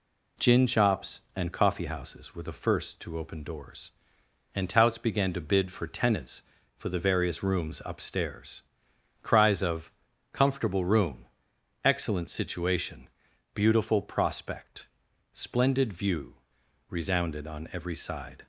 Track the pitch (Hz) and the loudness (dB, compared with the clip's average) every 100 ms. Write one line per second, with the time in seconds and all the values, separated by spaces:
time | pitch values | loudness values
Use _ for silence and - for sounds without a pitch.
0 | _ _ _ _ - 123 127 113 101 95 | _ _ _ _ 4 6 4 6 4 4
1 | - - _ - 87 - 101 - 78 73 | -4 -14 _ -4 -4 2 2 2 -6 -6
2 | 69 - - 85 80 78 - 95 - - | -10 -14 -14 -10 -10 -4 0 0 -2 -12
3 | - 82 80 80 73 78 69 - - _ | -8 -6 -6 -8 -8 -10 -10 -16 -18 _
4 | _ _ _ _ _ 101 92 113 117 - | _ _ _ _ _ -4 2 6 4 4
5 | 117 101 95 87 78 98 92 - 80 - | -2 0 0 -2 2 2 2 -6 -10 -2
6 | 120 98 65 - _ _ _ _ 95 87 | 0 0 -2 -14 _ _ _ _ -6 0
7 | 98 92 90 80 98 95 78 73 - - | 0 2 0 -2 0 0 -2 -8 -10 -8
8 | - 98 80 57 - - _ _ _ _ | -6 -4 -4 -8 -16 -16 _ _ _ _
9 | _ _ - 110 107 95 90 82 - _ | _ _ 4 6 6 2 0 -2 -8 _
10 | _ _ _ - 139 - 110 92 90 107 | _ _ _ 0 2 2 -2 0 4 4
11 | 87 - - _ _ _ _ _ 139 135 | 4 -2 -18 _ _ _ _ _ 0 0
12 | - 95 82 - 95 - 87 92 - 65 | -2 -2 -2 -4 -4 -2 0 0 -2 -12
13 | 64 _ _ _ _ - 107 110 101 107 | -18 _ _ _ _ 2 4 4 2 0
14 | - - 87 - - 90 - - - _ | 0 0 0 -2 -8 -10 -12 -20 -20 _
15 | _ _ _ - - 120 127 131 127 92 | _ _ _ -12 -4 2 2 2 0 0
16 | 98 82 64 - _ _ _ _ _ 87 | -2 -2 -4 -18 _ _ _ _ _ -4
17 | 80 90 85 73 76 78 82 90 87 80 | 0 0 0 -4 -8 -8 -8 -6 -6 -6
18 | - 76 76 - | -6 -8 -10 -14